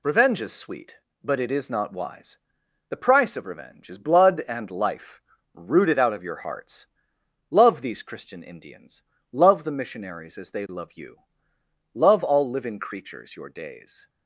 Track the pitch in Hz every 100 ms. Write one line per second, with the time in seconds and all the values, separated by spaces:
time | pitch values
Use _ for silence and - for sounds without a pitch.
0 | 143 165 262 170 101 - - 92 - -
1 | _ _ 107 135 120 139 131 113 104 92
2 | 92 - - - _ _ _ _ _ -
3 | - 269 240 127 95 80 62 - - 92
4 | 123 170 190 165 - 117 104 92 104 73
5 | - - _ _ _ - 87 160 185 131
6 | 123 104 90 80 80 60 - - - _
7 | _ _ _ _ _ 170 240 151 127 104
8 | - 110 - 90 - 85 73 - _ -
9 | _ _ _ 123 180 185 156 143 123 120
10 | 95 85 82 - 87 104 101 90 82 85
11 | 65 53 _ _ _ _ _ _ _ 113
12 | 165 208 - 143 135 131 120 104 - 98
13 | - 65 58 - 71 82 78 60 53 -
14 | - _